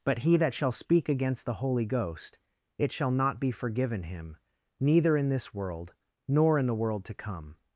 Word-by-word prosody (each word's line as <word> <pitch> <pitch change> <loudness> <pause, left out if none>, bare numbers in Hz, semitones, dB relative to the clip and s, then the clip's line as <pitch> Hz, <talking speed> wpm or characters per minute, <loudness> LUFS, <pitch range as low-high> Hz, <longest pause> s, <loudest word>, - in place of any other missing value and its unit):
But 135 -4 0
he 170 +7 +5
that 160 -6 +2
shall 130 +1 0
speak 170 +7 +2
against 130 -3 0
the 120 - -3
Holy 125 -2 -1
Ghost 85 -10 -5 0.4
it - - 0
shall 130 - -1
not 135 +2 +1
be 135 -2 0
forgiven 120 -3 -3
him, 80 -2 -11 0.4
neither 155 +3 +5
in 140 -2 +1
this 130 -4 -2
world 90 -4 -7 0.3
nor 155 +2 +5
in 135 - +1
the 120 -2 0
world 110 -3 -2
to - - -9
come." 85 -7 -10
125 Hz, 195 wpm, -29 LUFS, 105-140 Hz, 0.4 s, he